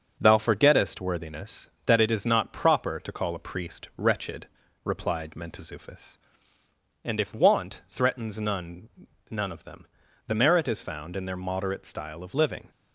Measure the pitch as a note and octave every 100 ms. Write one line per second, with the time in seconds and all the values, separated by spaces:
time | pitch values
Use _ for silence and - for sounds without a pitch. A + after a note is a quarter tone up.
0 | _ _ G#2+ A2 - G#2+ C#3+ D3 G2 -
1 | F#2 F2 D#2+ D2+ G2 - - _ - A2+
2 | A2 A2 A#2 A2+ - - E3 D3 - D#2+
3 | - - F2+ E2+ - G2 E2+ - - -
4 | G#2+ G#2+ - C#2+ - _ _ _ - F#2
5 | G2+ E2 D#2+ F2 E2 - D#2+ - - -
6 | - - _ _ _ _ _ _ _ _
7 | - G#2+ G2+ A2 F#3 F3 F#2 - _ -
8 | B2+ - A2+ G#2 G#2+ G2 E2+ F2 G#2+ -
9 | - _ _ G#2+ G2 E2 - - - _
10 | _ _ - A2 C3+ F3 D#3 - - D#2
11 | D#2 F#2+ F#2 F#2 F#2 F#2 F#2+ F#2+ - -
12 | D2+ D#2+ F#2 C3+ D3 G2+ - _ _